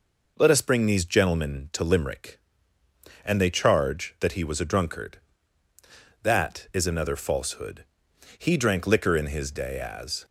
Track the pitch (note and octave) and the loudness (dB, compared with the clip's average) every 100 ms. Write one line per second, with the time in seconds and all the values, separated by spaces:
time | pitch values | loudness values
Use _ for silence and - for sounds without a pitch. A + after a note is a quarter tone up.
0 | _ _ _ _ D3+ C#3+ - B2 G#2+ G2+ | _ _ _ _ 4 6 4 2 2 2
1 | E2+ G#2 F#2 E2 D2 C#2 C#2+ - E2 F2+ | 2 4 4 2 -2 -6 -10 -6 0 2
2 | C2+ - - - _ _ _ _ _ _ | 0 -10 -18 -20 _ _ _ _ _ _
3 | - - - G#2 F2+ - A#2+ E2+ C#2 D2+ | -20 -14 -2 2 2 2 4 4 2 -4
4 | - _ F2+ E2 D2+ D#2 D2+ G2 E2 - | -10 _ -4 -2 -6 -4 0 0 -2 -6
5 | G1+ - _ _ _ _ _ _ _ - | -14 -16 _ _ _ _ _ _ _ -20
6 | _ _ G#2+ A2 D#2+ - - F#2 F2 E2 | _ _ 0 2 0 -8 -6 -4 -2 -2
7 | D2 C#2 - C#2 C2+ - G1+ G1+ - _ | -4 -4 -2 -2 -4 -10 -12 -14 -20 _
8 | _ _ - - - E3+ A#2 F#2 G2 A2 | _ _ -20 -6 -2 2 2 0 2 2
9 | F#2+ D#2+ D2 D2+ C#2 D2 C2 C2 A#1+ G#1 | 2 0 -2 -6 -6 -8 -8 -8 -10 -12
10 | - - - | -12 -12 -12